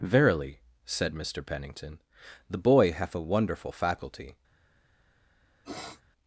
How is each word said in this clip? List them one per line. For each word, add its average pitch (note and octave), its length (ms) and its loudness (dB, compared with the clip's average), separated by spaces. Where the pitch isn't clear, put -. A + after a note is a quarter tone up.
"Verily," F#2 600 2
said D#2+ 320 -4
Mister D#2 280 -8
Pennington, D2 580 -10
"the F#2+ 80 -4
boy G#2+ 360 6
hath - 200 -6
a F2+ 60 -4
wonderful E2 540 -2
faculty. - 640 -6